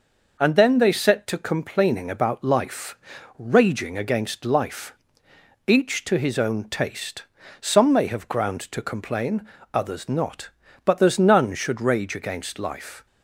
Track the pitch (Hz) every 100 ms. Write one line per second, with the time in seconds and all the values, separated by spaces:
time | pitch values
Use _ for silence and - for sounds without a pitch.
0 | _ _ _ _ 143 156 226 262 226 175
1 | - 208 - - - 160 160 - 196 101
2 | 87 98 117 123 131 131 85 - - -
3 | - - - - 117 202 214 123 87 92
4 | 107 117 107 - 120 147 110 - - _
5 | _ _ _ - _ _ - 247 262 -
6 | - 170 139 123 110 110 107 - 127 -
7 | - - - _ - - - 202 269 262
8 | 107 110 - 120 104 95 - - - 110
9 | - 110 127 214 - - - 117 107 90
10 | - 143 151 - - _ _ - - 175
11 | 185 175 190 208 117 90 - 113 120 120
12 | 101 101 104 90 - - 101 - - -
13 | _ _